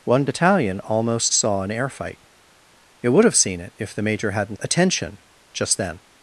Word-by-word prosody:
One 125 +4 +2
battalion 140 - +1
almost 115 +2 0
saw 100 -5 +3
an 95 +2 -6
air 125 +5 -3
fight. - - -12 0.8
It 120 - 0
would 215 - +6
have 225 - +4
seen 95 -4 +4
it 85 - -15
if 110 -3 -9
the 110 - -7
Major 105 0 -2
hadn't 105 0 -5
"Attention!" 175 +2 0 0.3
just - - +1
then. - - -6
115 Hz, 185 wpm, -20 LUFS, 105-140 Hz, 0.8 s, would